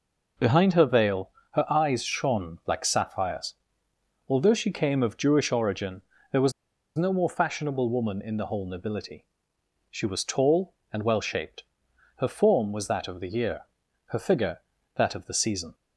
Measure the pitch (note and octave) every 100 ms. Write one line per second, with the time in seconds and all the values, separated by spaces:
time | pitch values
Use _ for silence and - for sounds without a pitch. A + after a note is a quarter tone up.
0 | _ _ _ _ B2 D3+ F#3+ F3 C#3 A#2+
1 | G#2 F#2+ G2 _ _ - D3 D#3 D#3 A#2+
2 | - - C#3+ A2+ E2+ E2 - E2 - A#2
3 | F#2 - F#2 D#2+ - _ _ _ _ _
4 | _ _ - C3 F3+ A3+ G#3+ - D3 C#3
5 | A#2 - C#3+ D3 - B2 A2 F#2+ F#2+ F#2
6 | _ _ _ C3+ C3+ - _ _ _ D#3
7 | F#3 F#3 F3 - D#3+ - D3 C3+ A#2+ B2
8 | A2+ G2 A2 G#2+ G2 G#2 F#2 F2+ A2 G#2
9 | - D2+ _ _ _ _ _ _ _ -
10 | G#2+ F#2 - - C3+ E3+ F#3 _ _ G#2+
11 | G#2+ G#2+ - F2 D#2 - _ _ _ _
12 | _ _ B2+ - G#3+ D#3+ G#2 G#2 G2+ G2
13 | F#2+ F2+ F#2 A2 A2+ D#2 - _ _ _
14 | _ A2+ - D#3+ F#2 E2+ _ _ _ -
15 | A2+ F#2+ - F#2 A2+ G2 E2 - _